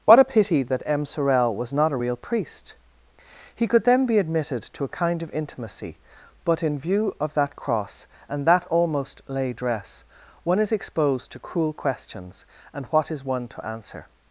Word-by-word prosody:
What 225 +4 +12
a 270 - +10
pity 185 -10 +3
that 130 0 -2
M. 150 0 0
Sorel 130 -6 +2
was 120 +4 -4
not 150 +3 +3
a 135 - -1
real 120 -1 -1
priest! 205 - -3 0.8
He 230 - +1
could 235 0 +4
then 250 +2 +6
be 230 -3 +4
admitted 160 - 0
to 140 - -6
a - - -4
kind 170 -1 -1
of 165 - -8
intimacy; 130 -8 -5 0.5
but 165 0 +2
in 150 -2 0
view 195 +7 0
of 150 0 -3
that 145 -1 +1
cross, 110 -6 -2 0.2
and 145 +1 -4
that 180 +1 +6
almost 165 -5 0
lay 135 -2 -2
dress, 120 -5 -3 0.4
one 180 +4 +2
is 215 0 +2
exposed 150 - 0
to - - -9
cruel 160 -3 -2
questions 95 -10 -4 0.3
and 140 -2 -7
what 155 +1 +2
is 145 -4 -5
one 125 -2 -3
to - - -12
answer?" 110 -1 -7
150 Hz, 185 wpm, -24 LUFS, 130-170 Hz, 0.8 s, What